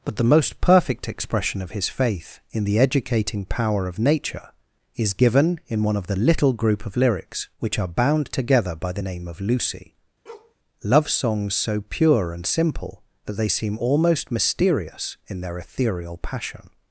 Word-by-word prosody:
But - - -6
the 120 +5 +4
most 155 -2 +3
perfect 180 -9 +4
expression 95 - -2
of 90 - -9
his 100 -3 -1
faith 110 -10 -3
in 110 - -2
the 100 +2 +1
educating 115 -6 +1
power 100 0 -1
of 90 +3 -8
Nature 145 +6 0 0.5
is 110 -4 0
given 140 - +4
in 110 -2 -1
one 105 0 +1
of 100 -3 -4
the 100 -2 -2
little 140 +2 +4
group 110 -2 0
of 105 0 -8
lyrics 125 -7 0
which - - -2
are 90 - -1
bound 140 - +1
together 120 -9 +1
by 90 +3 -5
the 100 +2 -5
name 90 -2 -7
of 85 +2 -11
Lucy, 120 +5 -2 0.9
love 150 0 +4
songs 105 -4 0
so 105 -2 0
pure 105 - +2
and 85 +1 -10
simple 165 -2 -1 0.2
that 105 - -6
they 110 +1 -1
seem 105 0 -1
almost 145 +4 +1
mysterious 115 -7 0
in 90 - -7
their 90 -1 -6
ethereal 90 -3 -4
passion. - - -8
110 Hz, 170 wpm, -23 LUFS, 95-130 Hz, 0.9 s, the